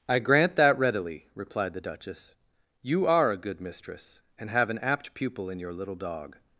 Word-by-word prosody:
"I 125 0 +4
grant 145 +9 +5
that 145 -2 +7
readily," 105 - -2
replied - - -5
the - - -10
Duchess, - - -12 0.5
"you 165 +9 0
are 165 0 +5
a - - -5
good 95 +1 -9
mistress, 90 -1 -14 0.2
and 110 -1 -11
have 120 0 +2
an 115 - -4
apt 140 +4 -2
pupil 100 -8 -6
in 90 -1 -9
your 90 -1 -9
little 95 +2 -9
dog." 85 -6 -10
115 Hz, 190 wpm, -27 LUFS, 90-140 Hz, 0.5 s, that